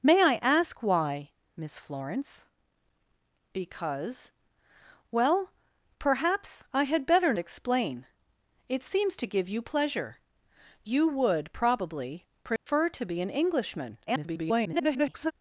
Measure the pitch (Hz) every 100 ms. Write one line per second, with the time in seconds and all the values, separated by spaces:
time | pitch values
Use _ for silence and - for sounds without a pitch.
0 | 269 370 349 240 247 302 339 - 214 175
1 | 151 143 143 _ _ - 156 - - 139
2 | 135 214 277 - - _ _ _ _ _
3 | _ _ _ _ _ 190 180 - 165 139
4 | 180 254 - _ _ _ _ _ - -
5 | _ 233 254 370 381 _ _ _ _ _
6 | 285 254 330 403 - - - 269 277 311
7 | 262 349 349 208 170 - - 254 190 123
8 | - _ _ _ _ _ _ 254 - 381
9 | 403 - 202 196 180 214 233 294 294 220
10 | 120 - _ _ _ _ - _ 214 262
11 | 320 269 240 160 151 - 240 247 170 156
12 | 127 165 _ _ - 226 - 294 330 -
13 | 185 170 185 - 349 330 - 175 123 107
14 | - 247 170 165 160 233 208 311 302 254
15 | 294 - 320 -